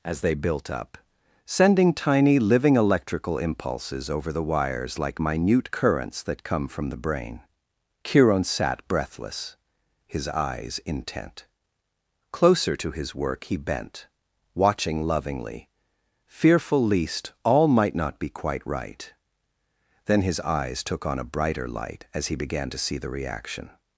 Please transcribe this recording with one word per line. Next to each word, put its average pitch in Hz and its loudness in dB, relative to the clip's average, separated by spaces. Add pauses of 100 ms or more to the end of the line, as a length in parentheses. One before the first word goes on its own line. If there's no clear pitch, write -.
As 85 -6
they 85 2
built 76 -4
up, - -10 (480)
sending 185 6
tiny 143 4
living 123 6
electrical 92 0
impulses 67 -6
over 76 -4
the 80 -2
wires 67 -2
like 71 -4
minute 82 2
currents 69 -2
that - -8
come 73 -4
from 73 -6
the 65 -6
brain, 60 -6 (640)
Kiron 107 6
sat - -2
breathless; - -6 (500)
his 73 -6
eyes 65 -4
intent. - -8 (840)
Closer 170 4
to 80 -4
his 73 -8
work 67 -4
he 95 -2
bent, 69 -6 (480)
watching 87 2
lovingly, 67 -4 (600)
fearful 160 4
least 92 0 (100)
all 143 4
might 113 4
not 76 -4
be 71 -4
quite 69 -6
right. 62 -8 (960)
Then 104 4
his 90 0
eyes 69 -4
took 80 -6
on 69 -2
a 64 -6
brighter 73 -2
light 57 -10
as 76 -4
he 78 -2
began 69 -4
to - -10
see 71 -6
the 65 -8
reaction. 65 -10 (260)